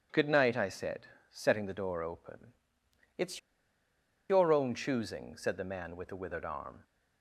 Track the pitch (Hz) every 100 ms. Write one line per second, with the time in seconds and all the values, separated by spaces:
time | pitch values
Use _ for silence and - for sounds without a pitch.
0 | _ - 147 151 127 120 98 - 85 -
1 | - - _ - - 107 101 95 95 85
2 | 82 87 - - - _ _ _ _ _
3 | _ - 180 - _ _ _ _ _ _
4 | _ _ - 190 170 151 131 117 - 123
5 | 104 82 62 - 117 92 92 95 85 87
6 | 90 95 90 - 85 71 67 80 _ _
7 | _ _